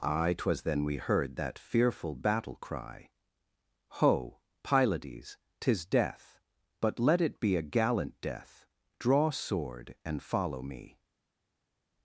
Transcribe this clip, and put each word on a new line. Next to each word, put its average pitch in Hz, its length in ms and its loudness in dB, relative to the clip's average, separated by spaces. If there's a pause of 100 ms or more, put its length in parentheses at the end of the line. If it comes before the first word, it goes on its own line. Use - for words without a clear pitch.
Aye, 80 320 2
'Twas 82 280 -2
then 73 200 0
we 73 140 0
heard 71 380 0
that 71 240 -6
fearful 113 560 -2
battle 104 420 -4
cry: 57 540 -10 (880)
"Ho, 82 400 4 (220)
Pylades, 76 760 0 (240)
'tis 107 240 0
death! - 560 -2 (400)
But 110 180 0
let 147 220 4
it 156 180 0
be 98 180 2
A 82 60 0
gallant 107 600 -2
death! - 440 -10 (320)
Draw 139 320 4
sword 65 680 -4 (100)
and 78 160 -2
follow 80 400 -2
me." 64 360 -12 (1080)